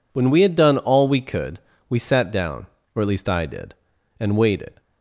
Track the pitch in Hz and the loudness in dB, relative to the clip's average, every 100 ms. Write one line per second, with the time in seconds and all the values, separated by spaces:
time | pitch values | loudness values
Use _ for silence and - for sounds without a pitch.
0 | _ 135 127 151 196 170 151 135 - 135 | _ -2 2 4 2 4 4 4 2 2
1 | 139 139 127 90 67 80 _ _ _ 120 | 2 0 -2 -6 -6 -10 _ _ _ -6
2 | - 131 92 104 85 62 - _ _ 113 | 0 0 0 -4 -4 -8 -14 _ _ -4
3 | 104 98 - 90 78 50 - - _ _ | -2 -2 -2 -4 -4 -10 -14 -20 _ _
4 | _ _ 104 104 113 98 - _ _ _ | _ _ -2 0 0 0 -8 _ _ _